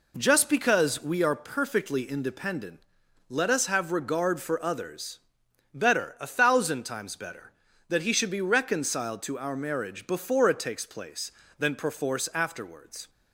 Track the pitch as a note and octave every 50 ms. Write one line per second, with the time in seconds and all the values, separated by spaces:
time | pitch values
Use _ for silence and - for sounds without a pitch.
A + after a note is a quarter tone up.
0 | _ _ - B2 A#2 A#3+ C#4+ D4 - - D4 - - B3+ A3 F#3 D#3+ C#3+ B2+ -
1 | - D3 E3+ F3 E3+ D3+ C#3+ - - - - C#4 C#4+ - - G#3 - - C#3+ C3+
2 | B2 A2+ C#3 C#3+ C3 C3 B2 - - G3 F#3+ C#3+ G#2 F2+ E2+ - _ _ _ _
3 | _ _ _ _ _ _ B2 C#3+ E3+ G3 B3+ C4 - F#3+ G3 F#3+ F3+ D#3+ F3 F3
4 | C#3+ A#2 D#3 E3 F3 F#3 F3+ D3 - - E3 D#3+ D3 E3+ E3+ B2 F#2 D#2 D2 D2
5 | - - - _ _ _ _ _ _ _ _ _ _ _ - C3+ G3+ A#3+ A#3+ D3
6 | F#2 - - - C#3+ - - - B3 A#3+ B3+ B3+ G3 D#3 D3+ B2+ A2 - B2 G#2+
7 | G#2 F#2+ - _ G2+ F2 - - - - _ _ _ _ _ _ _ _ E3+ E3+
8 | D#3 A3+ A3 - A#3 G3 F3+ G3+ F#3+ F#3 A3 C4 C4 - G#3 D#3+ C#3 - - C#3
9 | A#2+ A#2 A2 G#2+ - - C#3 B2 C3 C#3+ C#3 C3+ C#3+ D3+ D3+ C3 A2 F#2+ G2 -
10 | - - F#3 - - - B3+ C4+ B3 G3 C#3+ - - C3 G#2+ - - - - A2+
11 | F#2 D#2 C#2+ - - - _ - - _ _ _ C#3+ D3 C#3 - - D3+ - -
12 | D3 C3 C3 B2+ - - - E3 E3 D#3+ - - G#2+ F2 E2 D2+ C#2 - - -
13 | - _ _ _ _ _